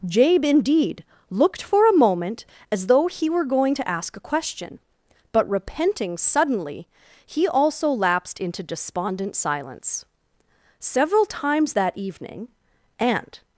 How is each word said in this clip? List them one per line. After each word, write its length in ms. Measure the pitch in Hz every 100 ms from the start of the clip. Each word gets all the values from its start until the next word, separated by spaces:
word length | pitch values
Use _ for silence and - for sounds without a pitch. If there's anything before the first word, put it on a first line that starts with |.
Jabe, 400 | 180 185 285 359
indeed, 580 | 294 285 220 311 202 - - _ _
looked 320 | 185 349 -
for 260 | - 403 453
a 100 | 381
moment 480 | 226 175 175 226 - - -
as 160 | 202 185
though 200 | 254 349
he 220 | - 311
were 160 | 349
going 300 | 277 262 269
to 140 | 277 -
ask 280 | 170 -
a 100 | -
question, 540 | - 311 - - - - _ _ _ _ _
but 180 | 226 -
repenting 680 | 196 - - 349 415 185 175
suddenly, 720 | - 277 311 226 147 104 - _ _ _
he 220 | _ 294 349
also 440 | 269 302 - 302
lapsed 480 | 254 185 180 - -
into 240 | 180 170
despondent 720 | 165 165 - 175 190 190 175
silence. 720 | - 160 147 135 123 - 107 - _ _ _ _ _ _ _
Several 460 | - 254 311 427 415
times 460 | - 285 294 302
that 240 | 208 185 -
evening, 500 | 196 - - - 240 _ _ _ _ -
and 420 | 240 208 - - _